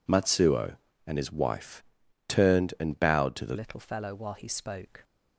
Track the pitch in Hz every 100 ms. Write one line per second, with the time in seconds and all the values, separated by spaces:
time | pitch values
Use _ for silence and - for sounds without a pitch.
0 | - 95 - - 85 64 50 - _ _
1 | - 73 69 78 65 52 - - _ _
2 | _ _ - - 95 92 90 - 78 71
3 | 80 78 67 - - 65 110 - - 110
4 | 104 101 107 101 117 - - 98 98 -
5 | _ _ _